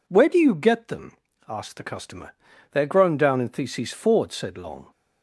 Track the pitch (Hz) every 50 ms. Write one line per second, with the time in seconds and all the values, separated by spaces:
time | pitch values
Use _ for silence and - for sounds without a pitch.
0 | _ _ 175 196 285 320 - 349 320 277 202 151 139 220 233 226 _ - - 73
1 | - - _ _ _ _ _ _ _ - 113 104 98 - - - - - - 95
2 | - - 95 90 78 - _ _ _ _ _ _ _ _ _ 143 147 143 - 190
3 | 190 175 156 131 151 143 131 127 123 117 - - 139 123 - - 120 - - -
4 | - 220 226 185 113 - - - - 98 87 90 90 80 69 67 - _ _ _
5 | _ _ _ _